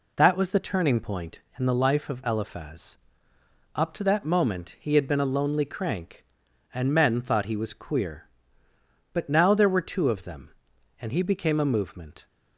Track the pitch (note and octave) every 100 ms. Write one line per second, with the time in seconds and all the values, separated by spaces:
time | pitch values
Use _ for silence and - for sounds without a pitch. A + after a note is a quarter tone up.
0 | _ - D#3+ F3+ F#3 F#3+ - F#3+ D#3+ A#2+
1 | - F#2+ E2 - _ - B2+ B2 C3 D3
2 | - B2+ B2 A2 G2+ F2 D2+ D#2+ - -
3 | _ _ _ _ _ _ _ - D#3+ -
4 | G3 G3+ D3+ F3 C3+ F#2 F2 - D3+ D3
5 | C3+ C#3+ C#3 C3+ C#3+ D3+ C#3+ - F#3 G2
6 | E2 - _ _ _ _ _ B2+ C3 D3+
7 | C#3 A#2+ B2 A2 G2 G#2+ A2 - - C#3+
8 | F2+ D#2 _ _ _ _ _ _ _ _
9 | _ F3 - D3+ F3+ G#3 G3+ F#3 - -
10 | C#3+ G#2 - D2+ C2 _ _ _ _ _
11 | A2+ C#3 F3+ G3 D#3 D3+ D3 A2+ F#2 -
12 | D#2 - - _ _